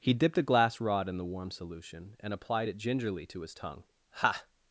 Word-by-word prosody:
He 125 Hz, -1 st, +4 dB
dipped 165 Hz, +7 st, +4 dB
a -, -, +7 dB
glass 115 Hz, -5 st, +5 dB
rod 100 Hz, -3 st, +1 dB
in 90 Hz, -1 st, -5 dB
the 90 Hz, -, -5 dB
warm 90 Hz, +1 st, -7 dB
solution 85 Hz, +2 st, -12 dB
and 105 Hz, 0 st, -6 dB
applied 110 Hz, +1 st, -2 dB
it 100 Hz, -, -5 dB
gingerly 115 Hz, -4 st, -2 dB
to 90 Hz, -, -11 dB
his 80 Hz, -1 st, -10 dB
tongue. -, -, -11 dB, 0.3 s
"Ha!" -, -, +1 dB
105 Hz, 215 wpm, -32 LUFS, 90-115 Hz, 0.3 s, a